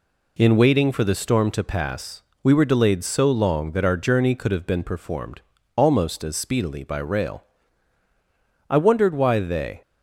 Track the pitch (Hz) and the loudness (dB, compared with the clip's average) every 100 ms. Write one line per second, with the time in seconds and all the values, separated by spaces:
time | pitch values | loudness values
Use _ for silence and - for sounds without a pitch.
0 | _ _ _ - 113 110 123 139 139 131 | _ _ _ 2 4 6 6 4 0 0
1 | 101 95 - 113 110 - 98 95 71 65 | -2 -2 0 0 0 -2 -4 -4 -4 -8
2 | - - _ _ 135 147 143 127 110 92 | -14 -20 _ _ 2 4 4 4 2 2
3 | - - 139 123 101 78 78 90 92 90 | -4 0 0 2 0 0 -2 -2 0 0
4 | 123 127 127 123 110 92 90 90 85 87 | 0 2 2 -2 -2 -4 -2 -4 -4 -10
5 | - 78 58 - _ _ _ - 151 131 | -8 -10 -10 -16 _ _ _ 0 2 2
6 | 82 - 78 78 - 127 85 69 67 73 | 0 -4 -8 -8 -6 -4 -4 -8 -8 -8
7 | 71 104 80 50 _ _ _ _ _ _ | -4 -4 -4 -8 _ _ _ _ _ _
8 | _ _ _ _ _ _ _ 143 185 226 | _ _ _ _ _ _ _ 2 2 2
9 | 202 147 131 113 90 85 64 50 _ _ | 0 2 0 0 -2 -4 -4 -10 _ _